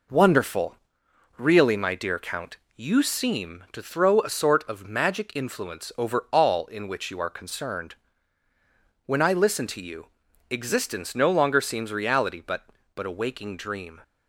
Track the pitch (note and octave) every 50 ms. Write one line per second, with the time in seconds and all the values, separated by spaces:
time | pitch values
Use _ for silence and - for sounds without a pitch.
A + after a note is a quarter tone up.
0 | _ _ B2+ D3+ G3 F#3+ D#3+ C3+ A2+ - - G2+ E2+ E2+ - _ _ _ _ _
1 | _ _ _ _ _ _ _ - A#2+ D3+ E3+ F3+ D3 A#2+ G#2+ G2+ G2 F#2 F#2 F2+
2 | - F#2+ F2+ E2+ - - - F2 E2+ E2+ - _ _ _ _ - A2 C#3+ G#3+ C4+
3 | C#4+ - - - - B3+ G3+ A#2 F2+ E2 E2+ F2+ - _ - A2+ - - - E3
4 | F3+ F#3+ G3+ G#3+ - D3 - - - D3 D3 D3+ - - A2 G2+ G2 G2 G#2+ A#2
5 | D3 F#3 F#3 G#3+ G#3 - - C#3+ C3+ A#2+ - - G2+ F2 E2 D#2+ - - - -
6 | A#2+ A2+ A#2+ A#2+ - _ - D#3 D#3+ B2 F#2 E2+ D#2+ - A2+ G#2 G#2 F#2+ F#2+ F2
7 | - - F#2+ F2+ F2 E2+ _ - F#2+ F2+ - - D3 C3 G2+ F2 E2 E2 - _
8 | _ _ _ _ _ _ _ _ _ _ _ _ _ _ _ _ _ _ _ _
9 | _ - C3+ C#3 D#3 F3 F#3+ F3+ G3 G#3+ - - B2+ G#2 - G#2 F2+ F2 E2 D#2+
10 | - _ _ _ _ _ _ _ _ _ B2+ A#2+ A#2+ A#2+ F#3+ B3+ - - - F#2+
11 | E2+ - - B2 C3+ E3+ F#3 E3+ C#3+ C#3+ C#3 C#3 - - B2+ A2+ A2+ G#2+ G#2+ G#2
12 | G#2 A2+ C3 C#3 A2+ F#2 F#2 E2+ - - F#2 F2+ _ _ _ _ _ _ _ -
13 | F#2+ F#2+ F2 F#2+ A2+ B2+ B2+ - G#2 G#2 G2 E2+ - G#2+ G#2 G2 F2+ E2+ D#2+ E2
14 | - _ _ _ _